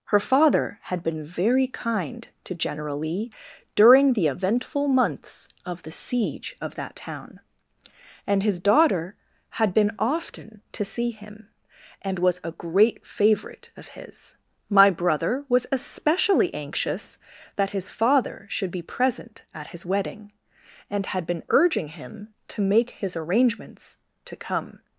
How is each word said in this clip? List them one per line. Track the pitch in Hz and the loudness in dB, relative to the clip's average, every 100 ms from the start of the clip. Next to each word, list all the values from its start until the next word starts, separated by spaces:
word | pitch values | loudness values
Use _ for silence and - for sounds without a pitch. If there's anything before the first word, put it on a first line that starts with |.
Her | - 208 | 2 0
father | - 269 311 190 127 - | 2 4 4 2 -2 -8
had | - 175 | -8 -4
been | 175 160 | -4 -4
very | 151 175 202 262 262 | -8 -2 0 2 0
kind | - 233 220 151 113 - _ | -4 -4 -2 -4 -8 -14 _
to | - | -10
General | 165 156 151 151 143 | -6 -4 -4 -6 -4
Lee | 156 180 226 - - - _ | -2 -4 -6 -10 -20 -20 _
during | - 220 262 277 | 6 8 8 6
the | 226 156 | 2 0
eventful | 156 185 247 - 285 285 | 0 0 0 -2 -2 2
months | 262 202 139 - - - _ | 2 2 -2 -8 -8 -8 _
of | - 175 | -10 -10
the | 160 | -10
siege | 165 - 247 190 - - - | -8 -4 -2 -2 -4 -12 -8
of | 156 | -8
that | - 139 - | -6 -8 -8
town, | - 147 - 180 _ _ _ _ - _ - - - | -8 -10 -10 -18 _ _ _ _ -20 _ -20 -12 0
and | 202 | 2
his | 208 175 | 2 2
daughter | 202 254 320 185 175 _ _ _ _ | 4 4 4 0 -4 _ _ _ _
had | - 214 | 0 2
been | 196 208 214 | 4 2 0
often | 226 320 - - - - _ | -2 -2 -4 -14 -14 -18 _
to | - | -6
see | 202 - 240 | -4 -2 -4
him | 220 - - 208 _ _ _ - - | -4 -14 -14 -18 _ _ _ -20 -10
and | 196 185 | -6 2
was | 180 175 | 2 2
a | 165 | -6
great | - 170 175 226 - - | -8 -2 4 4 2 -20
favourite | - 208 214 - - - - | 2 2 2 -2 -14 -16 -16
of | - | -14
his. | - - - - - _ _ _ | -12 -14 -12 -16 -16 _ _ _
My | 196 285 | 6 6
brother | 175 175 151 165 262 277 | 4 0 2 0 -2 2
was | 247 - | 0 2
especially | 262 - - - 359 - 330 190 | -2 -2 -2 0 0 2 2 2
anxious | - 143 - 160 180 - - - - - - | -2 -6 -4 -4 -4 -6 -12 -16 -20 -12 -4
that | 196 | -2
his | 196 - | -2 -6
father | - 233 277 202 - 208 | 0 2 2 0 -10 -10
should | - 185 | -6 -4
be | 175 | -4
present | 165 - 254 254 - - _ | -8 0 0 0 -12 -16 _
at | 156 151 | -14 -10
his | 170 170 | -10 -2
wedding, | 202 160 139 208 _ _ _ - - _ | -2 -2 -8 -16 _ _ _ -20 -20 _
and | 202 196 | -4 -2
had | 185 170 | -4 -2
been | 170 - | -4 2
urging | 254 339 214 156 | 4 4 2 -6
him | 160 127 147 214 _ - | -10 -12 -10 -14 _ -10
to | - | -2
make | 196 208 233 | 4 4 2
his | - 190 170 | -6 -4 -4
arrangements | 160 202 254 220 139 - - - _ _ - | 0 2 2 0 -12 -12 -12 -12 _ _ -16
to | - | -14
come. | - 180 78 - _ | -4 -4 -4 -18 _